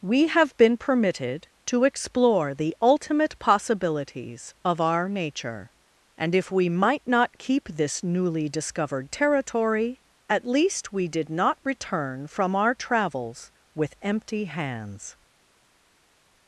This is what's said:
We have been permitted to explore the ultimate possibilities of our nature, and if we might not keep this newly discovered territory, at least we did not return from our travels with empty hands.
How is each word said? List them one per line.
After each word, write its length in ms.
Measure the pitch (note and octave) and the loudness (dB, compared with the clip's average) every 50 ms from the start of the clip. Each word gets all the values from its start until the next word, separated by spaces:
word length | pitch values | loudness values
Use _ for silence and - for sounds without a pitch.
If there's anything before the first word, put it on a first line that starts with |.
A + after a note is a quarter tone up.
| - | -2
We 260 | F3+ A#3 C4+ D#4+ D#4 | 0 2 2 2 4
have 280 | - E4+ D#4+ C4+ - | 4 2 2 2 6
been 200 | - A#3 A3+ A#3+ | 6 6 6 6
permitted 720 | - - - C4 B3 G#3+ F#3 - - C3+ B2 B2+ E3 - _ _ _ _ | 0 0 0 2 2 2 2 0 -2 -4 -6 -6 -6 -10 _ _ _ _
to 160 | - B3+ B3 B3 | -2 2 2 2
explore 720 | C#4 - - - - - B3+ B3 A#3+ A3 F3+ D3+ C#3+ C#3 | 2 2 -2 -12 -6 0 2 4 4 4 4 0 -2 -2
the 200 | C#3+ D#3 D#3+ D#3+ _ | -2 -2 -2 0 _
ultimate 560 | A3+ A#3+ C#4+ D4+ - - D4+ D4 D#4 D#4 - | 4 4 4 4 2 -2 0 0 0 0 -2
possibilities 1160 | _ - A#3 G3+ G3+ - - A3+ F#3 F#3 E3+ D#3 D3 C#3 - - C3+ A#2 A#2 A#2+ A#2+ - - - _ _ | _ 2 4 4 4 4 -2 -2 0 0 -2 -2 -2 -4 -6 -10 -12 -12 -12 -14 -14 -18 -20 -20 _ _
of 160 | F3+ F3 D#3+ | 0 2 2
our 260 | E3 D#3+ E3 E3+ F3 | 2 2 2 0 -2
nature, 680 | F#3+ G3+ G3 E3+ D3+ - - - B2 A2+ G#2 F#2 - _ _ _ _ _ _ _ _ _ | -2 -4 -4 -4 -4 -6 -8 -8 -8 -8 -10 -14 -16 _ _ _ _ _ _ _ _ _
and 160 | - D#3+ E3+ E3+ | -4 -2 2 2
if 180 | F#3 - - | 0 0 2
we 180 | F#3+ F#3 F3+ F3 | 0 0 2 2
might 340 | E3+ F3 G3 A3+ C#4+ D4+ _ | 2 2 2 2 0 0 _
not 320 | - B3 A#3+ B3 - _ | 0 2 2 2 0 _
keep 320 | _ - - C4 C#4 _ - | _ -2 0 0 0 _ -6
this 340 | E3 D3+ D3+ C#3+ - - - | -2 -2 -2 -2 -2 -4 -4
newly 460 | F3 F3 F3+ F#3 F3+ D#3+ D#3+ D3+ D3+ | -2 0 0 0 0 0 -2 -4 -2
discovered 600 | D3 D#3 - - - - D#3 C#3+ C#3+ C3+ C3 C#3+ | -4 -6 -6 -6 -4 -4 -4 -4 -4 -8 -8 -8
territory, 920 | - - D4 D4 D4 C#4 C4+ - - A#3 A3+ A3 A3 G#3+ A3+ A#3+ B3+ _ _ _ _ _ _ | -2 0 2 2 2 2 0 -2 -2 0 0 0 0 0 -2 -2 -4 _ _ _ _ _ _
at 160 | - G#3+ F#3 - | -2 -2 0 0
least 480 | A#3+ B3 C#4+ E4 G4 - - - - | 0 2 2 2 2 0 -4 -10 -6
we 160 | G3+ G3 F3+ | -4 -4 -4
did 220 | E3+ D3+ E3 D#3 D3+ | -2 -2 -4 -4 -2
not 300 | D#3+ E3 F#3+ B3+ D4+ _ _ | -2 0 0 0 0 _ _
return 600 | C4+ C4+ _ - - G3+ E3 C#3+ C3+ C3 C3 C#3+ | -6 -6 _ -6 -4 -4 -4 -4 -4 -6 -10 -12
from 300 | D3+ - - G3 F#3 F#3+ | -10 -4 -2 0 0 2
our 180 | G3 G#3 A#3 B3+ | 2 2 0 0
travels 760 | - - - B3 A3+ G#3 E3+ - C3 A#2+ A2+ A#2 - - - _ _ _ _ _ | -2 -4 -2 0 0 0 -2 -4 -6 -8 -8 -12 -14 -20 -20 _ _ _ _ _
with 200 | D#3 D#3 C#3+ - _ | -4 -4 -4 -4 _
empty 440 | - G3+ G#3 A3 - - A3 G#3+ G#3+ | -4 -2 -2 -2 -4 -4 -6 -6 -6
hands. 720 | E3+ D3 F3 D#3 C3+ B2 A2+ G#2+ G2+ G2 G2 - - - _ _ _ _ _ _ _ _ _ _ _ _ _ _ _ _ _ _ _ _ _ _ _ _ _ _ | -6 -6 -6 -6 -4 -6 -8 -8 -10 -12 -14 -16 -18 -20 _ _ _ _ _ _ _ _ _ _ _ _ _ _ _ _ _ _ _ _ _ _ _ _ _ _